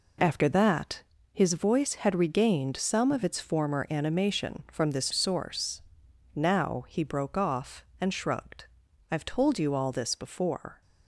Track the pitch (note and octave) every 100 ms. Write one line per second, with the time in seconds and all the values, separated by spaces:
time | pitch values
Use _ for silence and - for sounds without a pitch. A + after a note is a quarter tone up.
0 | _ - E3+ - D3 F#3 G#3+ D#3 - -
1 | _ _ _ - F#3 E3+ G3+ B3+ C#4+ -
2 | G#3 F3+ E3+ F3 A3+ D#3+ C3+ - - A3
3 | C4 C#4+ F3 - - D#3+ D3 C#3+ - D3+
4 | D3+ E3+ G3+ - - - - - D#3 C3+
5 | - - - F3+ - - - - - -
6 | - _ _ D3+ D#3+ G3 C3+ B2 - -
7 | D3 C#3+ C#3 F#3+ F#3+ C3 - - - -
8 | F#3+ - E3 B2 - - - - _ _
9 | _ D#3+ - - C#4+ A#3+ D3 C#3 C3+ C3
10 | A#2 - - - F3+ C3+ - - _ _